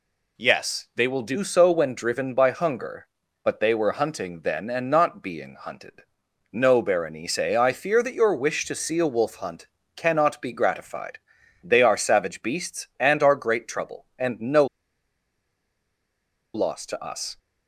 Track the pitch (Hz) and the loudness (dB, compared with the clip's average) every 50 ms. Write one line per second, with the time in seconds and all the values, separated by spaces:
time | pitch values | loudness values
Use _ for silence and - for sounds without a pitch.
0 | _ _ _ _ _ _ _ _ 107 123 107 82 - - - - - _ _ - | _ _ _ _ _ _ _ _ 4 4 4 4 2 -6 -8 -8 -12 _ _ 0
1 | 120 127 131 135 117 101 135 196 190 - - 180 175 180 170 165 151 131 120 - | 0 0 0 -4 -4 -4 -4 -4 -4 0 4 6 6 6 6 2 0 0 -2 -4
2 | 110 117 117 135 131 131 123 123 131 131 123 - 175 160 131 101 82 65 - - | -4 -2 -2 -2 -4 -4 2 2 2 2 2 0 -4 -4 -2 -4 -8 -12 -12 -14
3 | - _ _ _ _ _ _ _ _ 110 101 - 107 110 117 107 107 101 - - | -18 _ _ _ _ _ _ _ _ -4 -2 0 0 0 2 2 0 -2 0 0
4 | 147 156 151 - 98 90 87 82 - 92 76 78 95 117 120 127 127 127 143 160 | -4 -4 -2 -8 -8 -8 -10 -6 -4 -4 -4 -4 -6 -6 -6 -6 -2 0 2 2
5 | 175 - - 208 - 98 85 76 67 67 67 - - 82 69 - - - _ - | 2 2 -2 -10 -10 -10 -10 -10 -12 -16 -18 -16 -16 -16 -16 -16 -20 -20 _ -20
6 | _ _ _ _ _ _ _ _ _ _ - 110 131 131 127 120 110 101 92 87 | _ _ _ _ _ _ _ _ _ _ -4 2 4 4 4 4 4 0 -2 -2
7 | 82 78 78 78 82 85 - - 87 82 101 117 123 131 127 - - 190 214 240 | -2 -6 -10 -12 -10 -8 -4 -4 -2 0 2 2 2 2 0 -4 -6 0 0 0
8 | 233 262 233 - 226 214 180 123 131 151 151 - - - 143 - - - 160 170 | 0 -2 0 2 2 2 2 0 -2 -2 -2 -2 -6 -6 -8 -8 -6 -4 -2 0
9 | 170 151 120 117 110 - - - 98 90 85 - - _ _ _ _ _ _ - | 0 0 2 0 0 0 -2 -10 -10 -10 -10 -12 -20 _ _ _ _ _ _ -2
10 | - 165 165 151 151 147 - - - 127 117 117 113 95 80 - - - - - | -2 0 2 2 2 0 0 -2 -10 -10 -2 0 0 0 0 -2 -12 -12 -12 -10
11 | 50 - - - _ _ _ _ _ _ _ _ _ 87 120 123 123 113 120 - | -10 -12 -14 -18 _ _ _ _ _ _ _ _ _ 4 6 6 8 6 4 2
12 | - - 113 104 92 95 - - - 113 135 180 175 - - - - _ _ _ | 2 2 2 2 2 0 -10 -6 -6 -6 -6 -6 -8 -10 -12 -14 -16 _ _ _
13 | 127 139 151 151 147 143 143 123 117 113 113 120 117 - - - 85 - - - | 2 2 2 4 4 4 4 4 0 -2 -2 -2 -4 -8 -8 -8 -8 -8 -12 -18
14 | _ _ _ - 127 127 117 101 110 127 147 151 143 127 _ _ _ _ _ _ | _ _ _ -6 -4 -4 -4 -6 -6 2 4 4 4 4 _ _ _ _ _ _
15 | _ _ _ _ _ _ _ _ _ _ _ _ _ _ _ _ _ _ _ _ | _ _ _ _ _ _ _ _ _ _ _ _ _ _ _ _ _ _ _ _
16 | _ _ _ _ _ _ _ _ _ _ - 107 98 82 73 - - - - - | _ _ _ _ _ _ _ _ _ _ -4 -2 -2 -2 -2 -6 -10 -10 -10 -8
17 | - - - - - - - _ _ _ _ _ _ | -8 -10 -10 -10 -10 -12 -12 _ _ _ _ _ _